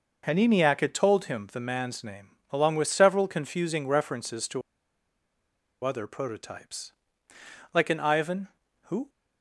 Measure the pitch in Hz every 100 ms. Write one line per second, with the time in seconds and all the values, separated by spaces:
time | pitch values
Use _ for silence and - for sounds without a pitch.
0 | _ _ - 165 233 202 151 143 143 -
1 | 196 202 190 120 101 127 120 127 123 120
2 | 110 98 101 _ _ 139 156 156 147 -
3 | 196 196 190 165 139 175 170 156 135 143
4 | - 123 - 117 - 131 - _ _ _
5 | _ _ _ _ _ _ _ _ 131 123
6 | 104 - 135 104 - 87 - - - _
7 | _ _ _ - - - - 170 165 160
8 | 147 156 156 185 190 _ _ _ _ 196
9 | 285 _ _ _